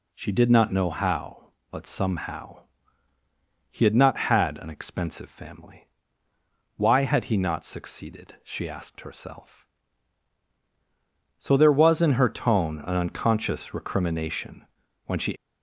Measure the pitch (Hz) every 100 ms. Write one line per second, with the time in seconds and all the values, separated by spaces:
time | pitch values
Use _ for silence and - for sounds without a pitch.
0 | _ - - 98 120 117 110 95 90 80
1 | 95 78 - - _ _ _ 85 - -
2 | 95 87 - 76 - - _ _ _ _
3 | _ _ _ _ _ _ _ - 110 110
4 | 135 - - 110 80 73 80 78 - -
5 | 85 - 78 - 78 78 82 - _ _
6 | _ _ _ _ _ _ _ - 107 127
7 | 135 139 - 104 92 82 - - - -
8 | 78 82 - - - - 85 76 - -
9 | 73 - - - - _ _ _ _ _
10 | _ _ _ _ _ _ _ _ _ _
11 | _ _ _ _ - 135 151 139 160 160
12 | 165 127 123 - - 104 82 78 80 90
13 | 87 - 117 107 - 76 - 85 - 98
14 | 90 82 80 - - - _ _ _ _
15 | - 98 - - _ _